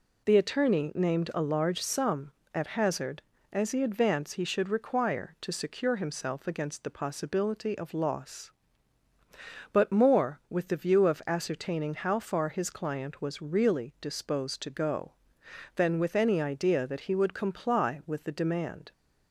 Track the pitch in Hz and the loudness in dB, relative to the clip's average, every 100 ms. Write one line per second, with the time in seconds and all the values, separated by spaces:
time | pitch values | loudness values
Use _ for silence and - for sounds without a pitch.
0 | _ _ - 208 190 277 285 170 151 - | _ _ 6 6 6 2 4 4 2 0
1 | 175 165 165 - 151 156 165 180 - - | 2 2 0 -2 0 2 0 0 -4 0
2 | 254 147 143 _ _ 160 151 233 208 175 | 0 -2 -6 _ _ -6 -4 0 0 0
3 | 131 151 _ _ _ 196 214 254 269 196 | -6 -8 _ _ _ -4 -2 0 -2 2
4 | 233 147 147 - 180 - 190 220 - 247 | 2 2 -2 -6 -4 -2 0 -2 -2 0
5 | 233 131 - _ - 165 - - 254 233 | 0 -2 -6 _ -8 -6 -8 -2 -2 0
6 | 156 - 135 139 - 165 147 - 143 - | -2 -4 -6 -4 -6 -4 -6 -6 -10 -4
7 | 143 143 156 190 208 214 214 208 170 160 | -6 -4 -2 0 0 -2 -6 -6 -6 -2
8 | 156 135 131 - - _ _ _ _ _ | -2 -2 -8 -18 -18 _ _ _ _ _
9 | _ _ _ - - - - 208 - 202 | _ _ _ -20 -18 -16 0 2 4 6
10 | 262 240 131 151 _ 175 180 170 180 190 | 6 6 4 -4 _ -6 -2 -2 4 6
11 | 190 151 - 170 - 156 - 165 151 151 | 6 2 -2 -2 -2 -6 -4 -2 -2 -4
12 | 185 214 - 170 156 190 180 - 160 139 | -2 -2 0 -2 0 -2 -6 -4 -4 -4
13 | 135 - 143 - 147 180 233 151 120 _ | -6 -6 -8 -6 -2 2 4 2 -4 _
14 | 151 - - 147 135 - 143 143 156 131 | -8 -8 -2 -2 -2 -8 -10 -2 -2 -2
15 | - _ _ _ - - - - 175 165 | -6 _ _ _ -20 -20 -10 0 2 2
16 | 170 208 226 180 147 139 180 160 131 139 | 2 2 4 2 0 0 2 2 0 -6
17 | - 190 190 185 196 185 - 233 123 143 | -2 0 0 0 -4 -2 0 2 2 -2
18 | 156 151 - 147 165 170 156 - 143 _ | -6 -6 -6 -2 0 0 -4 -8 -18 _
19 | _ _ _ | _ _ _